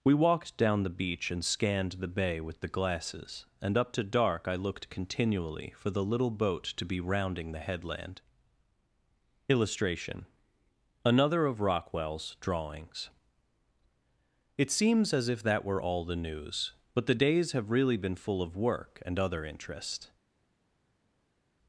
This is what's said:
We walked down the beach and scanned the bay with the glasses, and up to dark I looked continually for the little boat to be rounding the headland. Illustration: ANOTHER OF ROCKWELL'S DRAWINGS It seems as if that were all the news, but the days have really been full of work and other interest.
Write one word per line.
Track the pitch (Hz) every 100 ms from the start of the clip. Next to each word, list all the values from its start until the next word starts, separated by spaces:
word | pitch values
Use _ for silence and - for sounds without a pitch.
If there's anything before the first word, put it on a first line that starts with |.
We | 135
walked | 147 165 170 - -
down | 113 104
the | 95
beach | 90 92 87 -
and | 90
scanned | 85 - 107 98 92
the | 92 90
bay | 95 92 82
with | 80 80
the | -
glasses, | - 95 85 - 85 - - - _
and | 101 107
up | 123
to | -
dark | 101 120 110 85 -
I |
looked | 92 98 - -
continually | - 90 - 117 98 82 80 71 -
for | 104
the | 98
little | 98 120 127
boat | 107 104 85 - -
to |
be | 87 90
rounding | 87 98 95 87 82
the | 80
headland. | 76 90 82 80 - 95 _ _ _ _ _ _ _ _ _ _ _ _ -
Illustration: | 131 104 - 98 85 - - - _ _ _ _ _ _ _
ANOTHER | 120 123 147 170
OF | 147 110
ROCKWELL'S | 101 87 - 85 78 78 - -
DRAWINGS | - 85 78 76 80 - - _ _ _ _ _ _ _ _ _ _ _ _ _ _ -
It | 139
seems | - 214 226 208
as | 143 120
if | 117
that | 110 107
were | 98 98
all | 90 87
the | 85
news, | 87 82 78 76 - - - _
but | -
the | 117
days | 117 139 170 170
have | 135 104
really | 123 135 110
been | 95 90
full | - 95
of | 87 90
work | 117 90 - -
and | - 90
other | 95 85
interest. | 76 76 - 78 - - - _ _ _ _ _ _ _ _ _ _ _ _ _ _ _